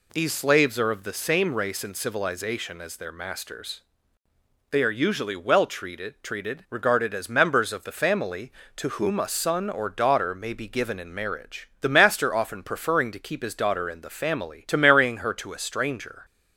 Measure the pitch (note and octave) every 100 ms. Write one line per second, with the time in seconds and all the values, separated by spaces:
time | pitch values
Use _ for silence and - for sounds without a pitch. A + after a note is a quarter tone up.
0 | _ D#3 D#3+ - C3+ D3 C#3+ A#2 A2+ G#2
1 | G2+ - - E3 F#3+ A2+ G2 F#2+ G#2 F#2
2 | B2 G#2 F#2+ F2+ G2+ A#2 - F2 E2+ -
3 | E2+ E2 F2+ F2+ - B1 - - _ _
4 | _ _ _ _ _ _ _ C#3+ A#2+ G#2+
5 | F3+ G#3 G#2 F#2 G2 F3 D#3 - F#2 E2+
6 | G2+ _ - G#2+ G2+ D3 - A#2+ B2 A#2+
7 | A2+ G2 F2+ A#2+ E3+ C3+ A2 G2+ - -
8 | D#3+ G3+ G#2+ F2+ B2 - - - C#3 -
9 | G2+ G2+ F2+ - - A#2+ G#2 G2 G#2 -
10 | A#2+ C3+ F2+ F#2 A2 A#2 G#2+ B2 A#2 G2
11 | E2+ F#2 G#2+ D#2+ - - - _ C3+ C#3+
12 | G3+ - C3 A2 A2 G#2 F2+ G#2 - E3
13 | A#2+ G2 - D3+ A2+ - G#2+ F2+ F2 E2
14 | E2 - D3 D#3 E2+ D#2 - D3+ C#3+ C#3
15 | B2+ A2+ A2+ G2+ G2 E2+ - A2 C3+ A#2+
16 | - - - _ _